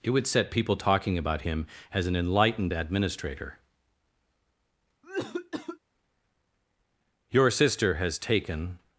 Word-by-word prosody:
It 120 - 0
would 135 0 +2
set 125 -5 +2
people 110 -3 +1
talking 95 -1 +1
about 75 -2 -3
him 80 -1 -4 0.3
as 95 -2 0
an 90 - -1
enlightened 95 +2 +2
administrator. 95 +3 -4 3.7
Your 130 -1 +6
sister - - +3
has - - -2
taken 85 +3 -2
95 Hz, 100 wpm, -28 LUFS, 85-110 Hz, 3.7 s, Your